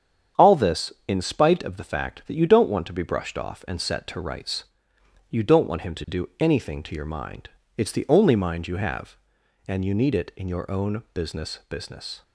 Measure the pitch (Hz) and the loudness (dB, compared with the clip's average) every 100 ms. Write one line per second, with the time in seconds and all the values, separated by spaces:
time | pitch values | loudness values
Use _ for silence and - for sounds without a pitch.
0 | _ _ _ - 185 180 98 78 - - | _ _ _ 6 6 8 4 0 -6 -12
1 | - 95 - - 156 175 - 95 90 76 | -4 -4 -4 2 4 4 -2 -10 -6 -6
2 | 65 - - 156 165 220 135 98 85 90 | -6 -10 -8 -2 6 6 6 0 -2 -6
3 | 87 62 - - 52 - - 87 - - | -4 -4 -4 -8 -8 -10 -8 -6 -4 -6
4 | - 92 85 65 - - - _ _ _ | -6 -8 -8 -8 -8 -10 -10 _ _ _
5 | _ _ _ 117 107 160 - 82 92 80 | _ _ _ -4 6 6 6 -4 -6 -10
6 | - 90 - - 160 139 - 73 - 76 | -6 -6 -6 -2 2 2 0 -10 -8 -10
7 | 73 76 52 50 - _ _ - 107 - | -8 -8 -10 -12 -18 _ _ -6 -4 -4
8 | - 175 226 110 90 82 85 87 101 60 | 4 4 6 4 2 -4 -6 -4 -4 -6
9 | - - _ _ _ _ - 95 95 101 | -12 -20 _ _ _ _ -6 -4 -2 0
10 | 139 101 - - 92 87 - 95 101 107 | 0 0 -4 -10 -8 -6 -4 -4 -4 -6
11 | - 90 80 - 78 - _ 73 - 69 | -8 -8 -8 -8 -10 -12 _ -12 -12 -16
12 | - - _ | -14 -16 _